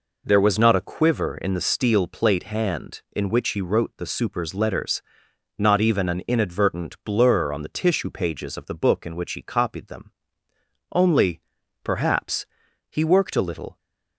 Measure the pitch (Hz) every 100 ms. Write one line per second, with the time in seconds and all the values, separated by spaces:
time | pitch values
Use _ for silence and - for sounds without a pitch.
0 | _ _ 110 101 101 95 117 95 - -
1 | 160 110 80 69 95 92 - - 123 107
2 | 90 - 113 92 - 107 107 78 52 -
3 | _ - 101 117 - 104 87 107 113 _
4 | 87 - 117 - 80 95 107 90 - -
5 | _ _ _ _ _ - 104 107 113 98
6 | 92 87 - 120 101 87 101 85 82 -
7 | - 104 123 101 73 73 73 - 180 175
8 | 98 - 87 78 71 - - 82 127 98
9 | 85 82 87 - - 120 120 80 - 73
10 | - _ _ _ _ _ _ _ _ 175
11 | 185 147 95 82 _ _ _ _ - 95
12 | 147 104 - - - _ _ _ _ -
13 | 160 190 190 120 90 80 80 - _ _
14 | _